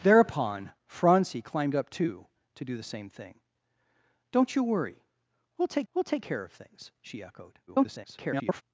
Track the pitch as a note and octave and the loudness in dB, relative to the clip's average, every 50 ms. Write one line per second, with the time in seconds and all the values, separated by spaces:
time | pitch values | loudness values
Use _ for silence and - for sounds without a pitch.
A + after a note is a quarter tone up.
0 | - F#3+ G#3+ A3+ A3+ - - D3+ B2 G#2 G2+ G2 G2 G2 _ _ _ _ - - | 8 10 8 8 8 6 2 -2 -2 -2 -4 -8 -12 -14 _ _ _ _ -4 4
1 | - E3+ F3+ F#3+ F#3 - - B2 - - - D#3 D3 C#3+ C3+ C#3+ B2+ _ - - | 6 6 6 6 4 0 -4 -10 -10 -6 -4 -2 -2 0 0 -2 -2 _ -4 -2
2 | F3 C#3 F#2+ F2 G2 _ _ _ _ _ _ - C#3+ B2+ B2 A2+ A2 - - G#2+ | -2 -2 -2 -8 -18 _ _ _ _ _ _ -12 -8 -8 -8 -8 -8 -10 -10 -10
3 | G#2 G2 _ - G#2 F#2 F#2 _ _ _ _ _ _ _ _ _ _ _ _ _ | -12 -12 _ -14 -16 -16 -18 _ _ _ _ _ _ _ _ _ _ _ _ _
4 | _ _ _ _ _ _ - B3 C4 - - C4+ B3+ A#3 A3+ F#3+ C3+ F#2 - _ | _ _ _ _ _ _ 2 2 2 2 0 -2 0 0 0 -2 -2 -4 -8 _
5 | _ _ _ _ _ _ _ _ _ _ _ - F4 - - D4 C#4 - _ F4+ | _ _ _ _ _ _ _ _ _ _ _ -4 -4 -2 -2 -4 -4 -2 _ -6
6 | - - D4+ C#4 - - D3+ A2 F#2+ F2 - - - _ _ - - - _ _ | -4 -2 -4 -6 -4 -6 -6 -6 -6 -12 -16 -20 -20 _ _ -20 -20 -20 _ _
7 | _ - - A2 F#2+ F2+ _ - F2+ E2+ _ _ _ - F2+ C4 C4+ - - A#2+ | _ -14 -14 -14 -14 -16 _ -20 -20 -20 _ _ _ -4 -2 0 0 0 -4 -14
8 | G2+ - - - - D#3 C3 C#3 - - - - _ _ | -16 -18 -20 -8 -6 -4 -4 -2 -4 -4 -6 -6 _ _